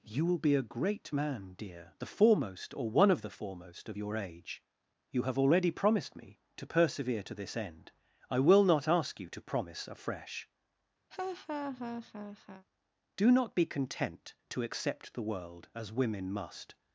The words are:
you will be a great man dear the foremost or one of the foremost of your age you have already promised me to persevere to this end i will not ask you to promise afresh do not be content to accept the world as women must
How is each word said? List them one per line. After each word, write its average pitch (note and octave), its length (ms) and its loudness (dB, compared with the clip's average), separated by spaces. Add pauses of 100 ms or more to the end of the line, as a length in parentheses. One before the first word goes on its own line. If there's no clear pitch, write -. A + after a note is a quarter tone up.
you A2+ 220 -2
will F3 140 2
be C#3+ 160 4
a C3+ 80 0
great C#3+ 500 -4
man C3 440 -4
dear F2+ 440 -12
the - 80 -8
foremost D3+ 680 4
or A#2 160 -4
one E3 220 6
of C3 100 2
the G2+ 100 -8
foremost F2+ 580 -10
of G2+ 100 -6
your G#2 180 -4
age F2 480 -8 (480)
you B2 120 0
have B2+ 160 0
already E3 320 4
promised G3+ 440 0
me - 240 -16 (180)
to C3+ 100 -10
persevere B2+ 580 0
to - 120 -10
this G2 200 -8
end F2+ 380 -8 (360)
i B2+ 120 0
will F#3+ 240 8
not D#3+ 240 4
ask D#3+ 320 0
you F2 80 -8
to - 120 -10
promise F2+ 460 -4
afresh - 600 -8 (2750)
do A3+ 160 6
not B3+ 240 4
be E3+ 100 4
content C3 720 -4 (140)
to B2 120 -4
accept - 540 -6
the A2 100 -4
world F2 480 -6
as A2 180 -8
women G#2+ 400 0
must - 440 -8 (180)